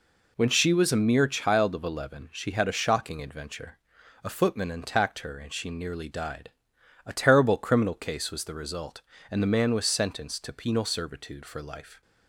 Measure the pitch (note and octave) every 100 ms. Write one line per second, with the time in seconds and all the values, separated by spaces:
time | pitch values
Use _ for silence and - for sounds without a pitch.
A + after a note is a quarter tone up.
0 | _ _ _ - A#2 - E3+ F3 F3 A2+
1 | G#2+ B2 C3+ - - G#2+ G#2+ F2 E2 D#2
2 | C#2 D2 D#2+ - - G2 G2 - - A2+
3 | - D#2+ C#2+ D2+ D2 - - - _ _
4 | - _ - - F#3 A#2+ E2+ E2 - A2+
5 | G2+ - D#2 C#2+ C#2+ - F2 E2+ F2 E2+
6 | D#2 E2+ D#2+ C#2 - _ _ _ _ _
7 | - - - C3+ B2 F#2+ - A#2+ G#2 E2+
8 | - D2+ - D#2+ - D#2+ D2+ F2 D#2 -
9 | _ - - G#2 G2+ A2 A#2+ A2+ - -
10 | G2+ - D2 - - - A#2 A2+ G#2 -
11 | E2 C#2 - C#2+ C#2 D2+ D2 D2+ - -
12 | _ _